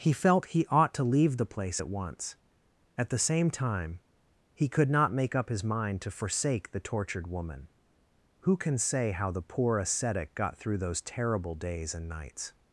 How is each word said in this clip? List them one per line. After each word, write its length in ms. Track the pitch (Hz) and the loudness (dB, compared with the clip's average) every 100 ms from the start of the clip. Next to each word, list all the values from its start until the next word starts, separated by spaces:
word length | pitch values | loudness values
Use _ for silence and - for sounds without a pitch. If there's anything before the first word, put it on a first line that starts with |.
He 120 | 165 | 2
felt 340 | 139 190 185 - | 4 4 4 4
he 180 | 165 - | 0 4
ought 240 | 143 160 | 4 4
to 80 | - | 2
leave 340 | 123 139 160 123 | 2 6 4 4
the 80 | |
place 340 | 113 - 95 87 | -2 -2 -4 -2
at 120 | 78 | -4
once; 480 | 98 90 64 - - _ _ _ _ _ - | -4 -6 -6 -12 -12 _ _ _ _ _ -4
at 120 | 120 | -2
the 100 | 123 | 0
same 320 | - 165 170 | 2 4 2
time 480 | - 127 98 82 87 _ _ _ _ _ | 2 -2 0 -4 -8 _ _ _ _ _
he 140 | _ 143 | _ 0
could 200 | - 139 | 2 4
not 240 | 147 147 | 4 2
make 220 | 123 131 | 2 0
up 140 | 135 117 | 0 -2
his 160 | 110 | -2
mind 360 | 110 113 107 95 | -2 0 0 -2
to 80 | 104 | -6
forsake 580 | - 101 - 147 117 - | -6 -4 -2 0 -2 -2
the 80 | 101 | -8
tortured 480 | - 110 98 95 85 | -4 -4 -2 -6 -6
woman. 400 | 87 82 67 67 _ _ _ _ _ _ _ | -6 -6 -10 -16 _ _ _ _ _ _ _
Who 140 | - 185 | 0 0
can 220 | 165 131 | 0 0
say 320 | - 135 113 | 0 0 0
how 220 | 87 98 | 0 -2
the 100 | 90 | -2
poor 340 | - - 120 110 | -4 0 2 2
ascetic 580 | 95 - 120 98 78 | 0 -2 0 -2 -4
got 220 | - 98 - | -4 -4 -4
through 200 | 110 101 | -4 -2
those 240 | 90 87 | 0 -4
terrible 560 | - - 117 107 87 80 | -6 -4 0 0 -2 -6
days 380 | 87 85 80 | -6 -6 -6
and 120 | 85 82 | -6 -8
nights? 460 | 80 69 - - _ _ | -8 -10 -12 -14 _ _